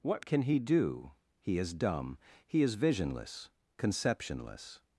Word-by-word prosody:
What - - -2
can 145 -3 +2
he 145 +3 +3
do? 120 - +1 0.3
He 95 -3 -1
is 90 -2 -3
dumb, 65 -5 -2 0.3
he 155 - +3
is 130 -5 +3
visionless, 105 - -1 0.3
Conceptionless. 65 -2 -3
95 Hz, 130 wpm, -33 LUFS, -, 0.3 s, he